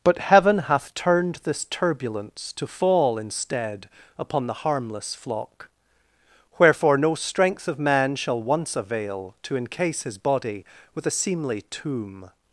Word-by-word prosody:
But 175 0 +5
Heaven 195 +1 +7
hath 145 -5 0
turned 175 -1 +2
this 150 - -3
turbulence, 125 - -4
To - - -6
fall 180 -10 +3
instead 110 -1 -5 0.3
upon 140 -5 -3
the 115 +4 -7
harmless 120 -9 -3
flock. - - -9 0.9
Wherefore 145 -3 +7
no 155 +3 +2
strength 185 +5 0
of 170 -4 -4
man 140 -2 +3
shall 125 -3 -2
once 150 +7 -1
avail 100 -5 -6
To 135 - -3
encase 160 +7 -3
his 105 - -8
body 115 -5 -2 0.3
with - - -6
a - - +1
seemly 150 - -2
tomb. 100 - -8
140 Hz, 140 wpm, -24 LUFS, 110-165 Hz, 0.9 s, Heaven